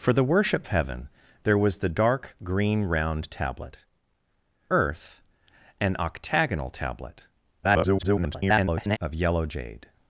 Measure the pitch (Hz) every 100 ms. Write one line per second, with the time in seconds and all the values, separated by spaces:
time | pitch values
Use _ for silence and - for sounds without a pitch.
0 | - 120 131 180 208 151 - 92 69 62
1 | 67 _ _ _ 107 104 104 - 95 82
2 | 110 131 - _ 90 95 104 107 98 80
3 | 80 78 - - 67 62 64 - _ _
4 | _ _ _ _ _ _ _ 180 78 78
5 | - - _ _ _ _ - _ 98 95
6 | 82 - - 170 151 87 65 - 67 58
7 | 60 - _ _ _ _ 95 101 90 95
8 | 98 101 85 - 98 107 90 82 - 104
9 | 80 80 85 85 78 76 58 55 - _